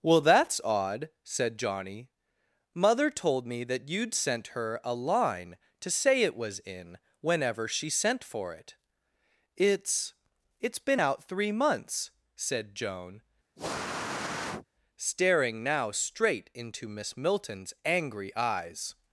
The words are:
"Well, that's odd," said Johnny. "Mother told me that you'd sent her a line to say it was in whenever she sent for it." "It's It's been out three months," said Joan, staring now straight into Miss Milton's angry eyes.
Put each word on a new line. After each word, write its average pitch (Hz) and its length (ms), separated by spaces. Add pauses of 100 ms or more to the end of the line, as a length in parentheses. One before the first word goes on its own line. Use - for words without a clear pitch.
"Well, 160 180
that's 196 420
odd," 107 480 (120)
said 113 360
Johnny. 98 500 (640)
"Mother 233 380
told 131 340
me 120 200
that 123 220
you'd 220 280
sent 120 320
her 113 360
a 123 120
line 123 640 (200)
to 185 120
say 262 320
it 170 120
was 107 260
in 90 360 (220)
whenever 127 480
she - 200
sent 233 360
for 92 320
it." - 220 (800)
"It's - 600 (440)
It's - 200
been 269 220
out 139 280
three 208 240
months," 220 600 (260)
said 107 380
Joan, 95 480 (1700)
staring 139 680
now 135 260
straight - 640
into 117 340
Miss 104 300
Milton's 127 560 (100)
angry 139 520
eyes. 92 580 (180)